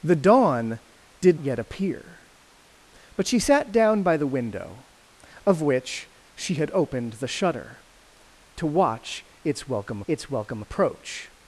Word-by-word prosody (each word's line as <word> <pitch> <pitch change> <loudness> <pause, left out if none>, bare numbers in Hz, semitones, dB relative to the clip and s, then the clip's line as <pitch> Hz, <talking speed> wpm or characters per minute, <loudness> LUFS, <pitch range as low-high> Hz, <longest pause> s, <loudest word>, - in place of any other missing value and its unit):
The 175 +3 +5
dawn 135 - +5 0.4
did 180 -3 +6
yet 135 -5 -3
appear; 190 - -6 1.0
but 195 -2 -1
she 235 +2 +3
sat 285 +6 +4
down 220 -2 +5
by 170 -3 +4
the 150 -1 -1
window, 125 -6 -6 0.6
of 195 -5 +4
which 130 -3 -1 0.2
she 180 - -4
had 150 -1 -2
opened 130 - -1
the 110 - -7
shutter - - -3 0.8
to 165 - -5
watch 155 -7 0 0.2
it's - - -3
welcome 105 +1 -6
it's 150 -1 -4
welcome 110 -4 -6
approach. 105 - -3
150 Hz, 135 wpm, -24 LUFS, 120-190 Hz, 1.0 s, did